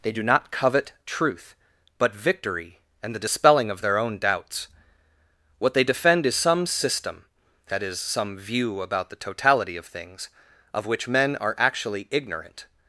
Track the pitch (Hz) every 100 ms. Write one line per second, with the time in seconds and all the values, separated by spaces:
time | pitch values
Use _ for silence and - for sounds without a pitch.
0 | 110 113 110 135 - - 131 135 - _
1 | - - 156 87 - _ _ _ _ _
2 | 120 101 131 185 107 87 85 - _ _
3 | 107 110 107 - 151 147 110 95 104 101
4 | 117 101 101 92 - - - - _ _
5 | _ _ _ _ _ _ 123 131 131 127
6 | 170 175 139 - 170 170 175 - 131 -
7 | - 85 _ _ _ _ - 98 98 90
8 | - 123 104 98 98 120 120 98 92 95
9 | 92 - - 95 135 135 95 85 - 87
10 | 87 95 - _ _ _ _ - 104 113
11 | - 131 139 143 107 - 127 - 113 101
12 | - 143 127 80 82 - - _